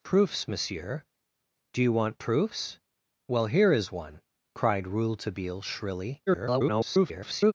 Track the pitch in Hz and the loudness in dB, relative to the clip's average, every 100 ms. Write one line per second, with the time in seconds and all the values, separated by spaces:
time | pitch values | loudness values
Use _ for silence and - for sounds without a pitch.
0 | - 190 202 - - 98 - 87 87 147 | 2 2 2 0 -6 -6 -4 -8 -6 -8
1 | _ _ _ _ _ _ _ - 123 113 | _ _ _ _ _ _ _ 0 2 4
2 | 110 - - 117 220 - - - _ _ | 0 -2 0 0 0 -4 -10 -12 _ _
3 | _ _ - 123 110 147 208 131 98 - | _ _ -2 0 2 4 6 4 0 -8
4 | 78 76 _ _ _ - 117 101 92 104 | -10 -16 _ _ _ 0 0 2 -2 -2
5 | 113 110 107 92 90 92 - - 101 90 | -2 -2 -6 -6 -6 -6 -10 -6 -6 -4
6 | 101 139 - 170 110 127 120 107 - 190 | -6 -4 0 0 2 2 2 2 2 2
7 | 190 117 104 - 208 | 2 -2 -10 2 4